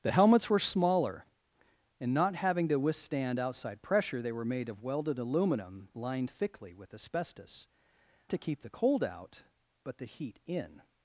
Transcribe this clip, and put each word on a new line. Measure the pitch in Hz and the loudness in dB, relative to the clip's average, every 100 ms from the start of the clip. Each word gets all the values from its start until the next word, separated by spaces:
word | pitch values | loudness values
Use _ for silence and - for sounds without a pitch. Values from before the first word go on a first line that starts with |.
The | 143 | 4
helmets | 135 208 233 - | 6 8 8 6
were | 202 | 2
smaller, | - 185 175 185 120 85 - _ _ _ _ _ _ _ | 2 2 4 4 0 -4 -16 _ _ _ _ _ _ _
and | 123 | 0
not | 135 185 | 2 2
having | 175 190 175 165 | 2 0 2 2
to | 143 | 2
withstand | 147 151 - 143 131 123 | 2 -2 -4 -2 -2 -2
outside | 127 123 117 104 | -2 -4 -8 -10
pressure | - 208 - 127 | 0 0 0 -4
they | 117 | -4
were | 117 | -2
made | 117 127 117 | -2 -2 -4
of | 101 | -6
welded | 123 143 151 127 | -4 -2 -2 -2
aluminum, | 120 151 196 127 90 95 98 | 0 2 2 0 -2 -12 -14
lined | 117 123 131 123 | -8 -4 -2 -4
thickly | - 135 - 98 | -4 -6 -6 -16
with | 90 95 | -16 -16
asbestos, | 107 - 165 170 - - - - _ _ _ _ _ _ | -14 -6 -6 -6 -10 -16 -18 -20 _ _ _ _ _ _
to | 180 | -4
keep | - 147 | -2 -6
the | - | -8
cold | - 247 277 | 0 2 4
out, | 113 87 90 - _ _ _ _ | 0 -4 -14 -18 _ _ _ _
but | 139 - | -14 -10
the | |
heat | 120 - 135 - | -12 -8 -10 -10
in. | - 175 82 78 _ _ | -6 -6 -6 -14 _ _